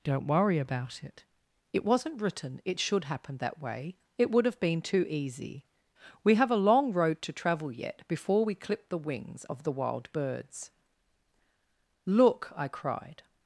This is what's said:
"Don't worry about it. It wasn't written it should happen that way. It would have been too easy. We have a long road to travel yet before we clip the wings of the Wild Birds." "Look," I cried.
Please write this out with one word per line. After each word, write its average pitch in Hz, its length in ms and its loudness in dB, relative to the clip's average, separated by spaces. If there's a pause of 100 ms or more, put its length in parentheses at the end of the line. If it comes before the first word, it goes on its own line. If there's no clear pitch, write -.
"Don't 139 240 -2
worry 175 300 4
about 127 460 -4
it. - 220 -18 (480)
It - 120 0
wasn't 247 360 0
written 151 440 -6
it 185 140 -4
should 190 260 -2
happen 139 320 -8
that 127 240 -6
way. 131 360 -8 (200)
It 240 140 2
would 233 140 4
have 247 140 0
been 165 220 2
too 185 260 2
easy. 139 580 -6 (580)
We 214 120 8
have 247 140 4
a 240 60 4
long 226 360 6
road 165 300 2
to - 120 -8
travel 156 380 0
yet - 360 -8
before 196 360 2
we 214 120 0
clip - 340 -6
the 180 100 -4
wings 147 460 -8
of 143 200 -8
the 156 80 0
Wild 123 420 -4
Birds." 131 580 -6 (1300)
"Look," 220 500 4
I 143 120 -4
cried. - 560 -8 (240)